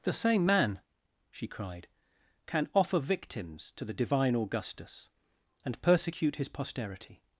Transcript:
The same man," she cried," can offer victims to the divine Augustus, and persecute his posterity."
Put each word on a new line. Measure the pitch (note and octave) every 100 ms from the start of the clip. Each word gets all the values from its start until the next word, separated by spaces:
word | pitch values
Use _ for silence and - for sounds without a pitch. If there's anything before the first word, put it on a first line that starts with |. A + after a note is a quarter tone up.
The | -
same | - A3+ A3+ F3+
man," | G3 A2+ F#2+ _ _ _ _ _
she | - G#2+
cried," | - G2 F2 - _ _ _ _ _ -
can | D#3+ C#3+
offer | G3+ F3+ F3
victims | C#3 F#3 - - F2 D#2 - -
to |
the | G#2+
divine | G2+ A2+ C#3 C3 A#2+
Augustus, | G#2 A2 - - - - - _ _ _ _ _
and | C#3 A#2
persecute | F3 F3+ - - D3+ -
his | C#3
posterity." | - C3 - G#2 F#2+ - - _